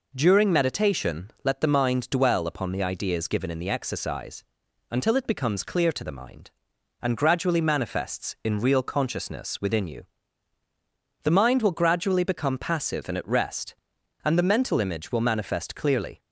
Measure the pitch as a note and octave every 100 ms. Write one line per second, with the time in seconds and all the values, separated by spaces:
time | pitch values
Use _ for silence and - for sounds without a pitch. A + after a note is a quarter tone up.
0 | _ B2+ D#3+ G3 G#3+ D#3+ C3 - G#3 G3
1 | F2+ D#2 G2 _ C3+ C3+ D3+ C#3+ C3 B2+
2 | - B2+ B2+ G2+ E2 - F#2 F#2+ F#2 F#2
3 | G2 F2 D#2+ G2+ F2 E2 F2+ B2 - G2
4 | - C#2+ G#1+ - _ _ _ _ _ B2
5 | G#3+ B3+ - G#3 B2 G2+ - F3+ E3+ -
6 | D#2+ C2+ B1+ - - _ _ _ _ _
7 | B2 A#2 D3+ E3+ F#3 E3+ D#3+ D3 A#2 -
8 | - - - - A2 G#2 A#2+ C3+ B2+ C#3+
9 | C3 - - C2+ - - G2+ G#2+ F2+ C2
10 | - _ _ _ _ _ _ _ _ _
11 | _ _ D#3 F3 A3+ C4 G#3+ D#3+ E3+ F3
12 | G3 F#3 F3 F3+ C#3 C3 - D#3+ - E2
13 | - F2+ - A#2+ C#2+ - - - _ _
14 | _ _ D3+ E3 F3+ A3 B3+ C#3 G2 E2
15 | - A#2 A#2+ G#2+ - F2+ - - D3+ B2+
16 | D#2+ - _